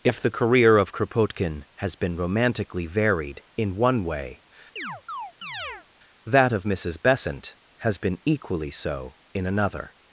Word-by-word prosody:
If - - +2
the - - +1
career 115 -2 +7
of 95 -4 0
Kropotkin 95 -9 -1
has - - -2
been 85 -3 -3
romantically 100 0 0
varied 85 -6 0 0.2
in 100 -5 -2
one 120 -3 +2
way, 75 -4 -7 1.8
that 130 +1 +6
of 110 -3 -2
Missus 90 -5 0
Besant 85 - +1 0.2
has 110 -6 0
been 90 -2 -2
equally 90 - -2
so 65 -3 -3 0.2
in 95 -2 -3
another. 100 0 -2
100 Hz, 130 wpm, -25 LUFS, 85-115 Hz, 1.8 s, career